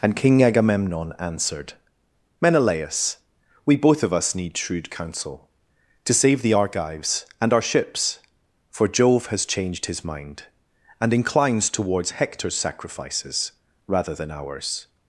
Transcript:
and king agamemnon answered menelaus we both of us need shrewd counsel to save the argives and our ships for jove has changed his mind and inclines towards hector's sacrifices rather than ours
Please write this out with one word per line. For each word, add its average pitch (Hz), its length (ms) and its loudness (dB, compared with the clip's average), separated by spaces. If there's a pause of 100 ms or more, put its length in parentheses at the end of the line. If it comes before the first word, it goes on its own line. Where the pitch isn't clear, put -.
and 104 140 2
king 131 260 6
agamemnon 101 760 2
answered 82 540 -6 (680)
menelaus 120 760 2 (480)
we 147 100 6
both 151 280 4
of 95 80 0
us 87 220 0
need 90 240 -6
shrewd 87 320 -6
counsel 82 600 -12 (560)
to - 80 2
save 135 280 4
the 113 120 2
argives 87 760 -2 (160)
and 113 100 2
our 117 100 4
ships - 580 -2 (520)
for - 160 2
jove 123 400 4
has 101 180 -4
changed 92 420 -4
his 87 180 -8
mind 73 380 -10 (580)
and 113 120 2
inclines 120 560 2
towards 92 420 -2
hector's - 440 -4
sacrifices - 960 -6 (360)
rather 87 280 -2
than 76 160 -8
ours 71 560 -10 (220)